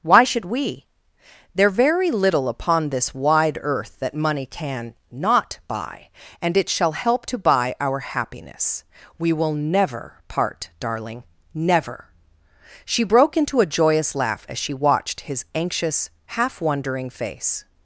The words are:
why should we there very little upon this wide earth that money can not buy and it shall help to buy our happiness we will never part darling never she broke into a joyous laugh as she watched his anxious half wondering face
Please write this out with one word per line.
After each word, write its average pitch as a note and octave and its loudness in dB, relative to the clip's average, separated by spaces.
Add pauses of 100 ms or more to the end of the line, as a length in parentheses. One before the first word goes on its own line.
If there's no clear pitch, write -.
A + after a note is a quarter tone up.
why F#3 8
should A#3+ -2
we F#3 -6 (640)
there G3 4
very D4+ 4
little F#3 2
upon D#3+ 0
this C3 -4
wide D3+ 2
earth B2+ -4
that - -4
money D3+ -2
can B2+ -8 (160)
not F#3+ -2
buy - -8 (320)
and E3+ 0
it F#3+ 0
shall E3 0
help A#3+ -2
to B3 -6
buy C3 2
our C3+ -2
happiness - -8 (360)
we E3 2
will D#3 0
never D3+ -2
part - -4
darling A2+ -6 (300)
never D#3+ 0 (760)
she - -2
broke A#3 4
into C#4+ 0
a G3 4
joyous D#3 2
laugh A#2 -2
as C#2 -8
she - -6
watched C#3 0
his - -8
anxious E3 -4 (160)
half - -4
wondering C3+ -2
face - -8 (200)